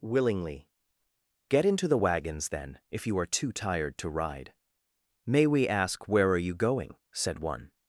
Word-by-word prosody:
"Willingly." 100 - -1 0.8
"Get 140 +4 +5
into 195 -2 +3
the 155 - +4
wagons, 80 -4 0
then, 65 -3 -9
if - - -7
you 105 -4 -1
are 85 - 0
too 135 - 0
tired 85 - -3
to - - -5
ride." 75 -4 -6 0.7
"May 145 +5 +5
we 145 -4 +4
ask 95 -3 -1
where 100 -2 +5
are 90 - +4
you 90 0 -3
going?" 120 +5 -1 0.2
said - - -2
one. - - -7
95 Hz, 170 wpm, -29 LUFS, 80-125 Hz, 0.8 s, Get